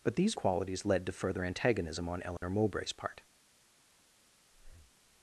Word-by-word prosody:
But - - +1
these 205 +6 +4
qualities 95 - 0
led 95 -3 +3
to 95 - -3
further 95 -1 -2
antagonism 90 -3 +1
on 90 +1 -4
Eleanor 90 0 -6
Mowbray's 105 +1 +1
part. - - -7
95 Hz, 125 wpm, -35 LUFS, 90-100 Hz, -, these